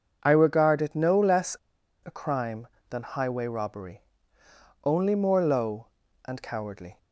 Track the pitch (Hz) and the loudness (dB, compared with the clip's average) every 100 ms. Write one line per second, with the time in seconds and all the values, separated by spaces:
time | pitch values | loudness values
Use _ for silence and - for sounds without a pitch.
0 | _ _ 143 156 156 160 156 151 151 156 | _ _ 4 6 6 4 4 2 -2 0
1 | 165 196 202 180 - - _ _ _ _ | 2 4 4 2 0 -12 _ _ _ _
2 | - - - 139 117 110 120 _ _ 123 | -20 -10 -4 -4 -4 -8 -14 _ _ -10
3 | 120 143 131 123 120 113 107 104 92 - | -8 -6 -4 -4 -6 -6 -8 -8 -14 -16
4 | _ _ _ _ _ - - _ - 165 | _ _ _ _ _ -20 -20 _ -2 0
5 | 196 208 196 190 165 131 110 107 - _ | 0 0 2 2 2 0 0 -6 -14 _
6 | _ _ - 127 - 110 104 98 90 - | _ _ -12 -12 -8 -8 -8 -12 -16 -18
7 | _ | _